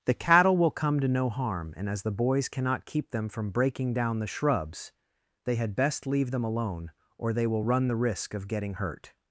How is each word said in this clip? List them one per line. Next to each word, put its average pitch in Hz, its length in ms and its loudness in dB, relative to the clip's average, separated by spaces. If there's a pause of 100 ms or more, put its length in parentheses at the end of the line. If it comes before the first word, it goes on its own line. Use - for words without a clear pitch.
"The 127 80 2
cattle 180 440 6
will 170 140 4
come 147 280 0
to 135 80 2
no 127 220 2
harm 101 480 -4
and, 101 100 -4
as 101 140 -2
the 107 100 -2
boys 127 380 0
cannot 131 360 -2
keep - 260 -4
them 110 180 -2
from 104 220 -4
breaking 127 420 0
down 117 260 0
the 107 80 -2
shrubs, 98 640 -2 (540)
they 123 100 0
had 113 200 -2
best 143 320 -2
leave 135 240 0
them 123 120 -2
alone, 107 480 -4 (260)
or 113 160 -2
they 117 140 2
will 110 160 0
run 127 260 2
the 120 100 0
risk 117 360 -2
of 98 140 -6
getting 101 280 -4
hurt. 90 400 -6 (180)